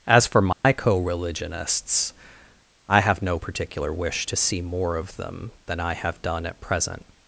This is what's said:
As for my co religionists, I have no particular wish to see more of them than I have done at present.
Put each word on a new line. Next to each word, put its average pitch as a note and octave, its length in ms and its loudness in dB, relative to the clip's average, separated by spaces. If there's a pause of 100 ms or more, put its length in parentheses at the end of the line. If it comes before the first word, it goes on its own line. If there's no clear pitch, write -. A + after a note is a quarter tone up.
As A#2 180 8
for - 160 6
my G2 320 4
co G2+ 260 2
religionists, F2 1120 -2 (720)
I G2 140 6
have F#2+ 220 0
no F2 160 0
particular - 540 -6
wish E2+ 340 -4
to - 100 -4
see - 240 0
more F2 340 -2
of E2 220 -6
them F2 340 -10 (160)
than E2+ 140 -4
I E2+ 140 -2
have - 260 -4
done E2+ 260 -4
at - 140 -8
present. F2 460 -4 (220)